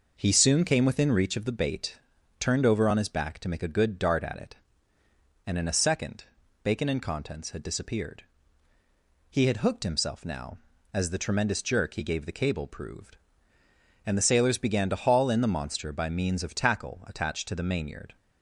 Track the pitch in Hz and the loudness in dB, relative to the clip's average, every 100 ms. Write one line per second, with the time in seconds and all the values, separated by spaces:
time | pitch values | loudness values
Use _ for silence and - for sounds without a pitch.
0 | _ _ 104 - 135 143 175 127 131 127 | _ _ 2 4 6 4 4 4 4 2
1 | 147 101 95 113 113 117 76 78 - - | 2 4 2 -2 -6 -2 -2 -2 -10 -12
2 | _ _ _ _ - 131 127 107 107 104 | _ _ _ _ 0 4 4 6 4 4
3 | 104 78 73 - 95 82 87 78 113 92 | 0 -2 -4 -6 -6 -4 -2 2 0 2
4 | 90 82 - - - - _ _ _ _ | 2 2 0 -8 -14 -18 _ _ _ _
5 | _ _ _ _ - 87 85 - 151 160 | _ _ _ _ -4 -2 0 2 2 0
6 | 73 - - _ _ _ 104 110 147 135 | -4 -12 -20 _ _ _ -2 0 0 -2
7 | - 78 76 76 - - 85 - - 113 | -2 -6 -6 -12 -10 -8 -6 -8 -6 -6
8 | - - _ _ _ _ _ _ _ _ | -6 -12 _ _ _ _ _ _ _ _
9 | _ _ _ 143 127 113 202 254 92 76 | _ _ _ 2 2 4 0 0 -4 -2
10 | - - 85 67 60 - _ _ _ 104 | -2 -4 -8 -8 -10 -14 _ _ _ -4
11 | 87 92 - 101 107 98 - 120 80 - | -2 -2 0 0 0 -2 0 0 0 -4
12 | 80 82 73 - 139 98 71 - 60 - | -2 -4 -4 -2 -2 -2 -8 -10 -12 -12
13 | - - _ _ _ _ _ _ _ _ | -18 -20 _ _ _ _ _ _ _ _
14 | - 101 - 120 123 120 117 104 95 95 | -2 0 4 4 4 2 0 0 0 0
15 | - 123 135 113 120 82 73 - 76 73 | 4 4 4 2 2 0 -2 -6 -8 -4
16 | 80 85 92 90 87 - 127 110 67 - | -2 0 0 -2 -4 0 0 0 -6 -12
17 | - - 78 - - 87 87 90 76 - | -16 -4 -4 -4 -6 -4 0 -2 -4 -10
18 | - - _ _ | -16 -20 _ _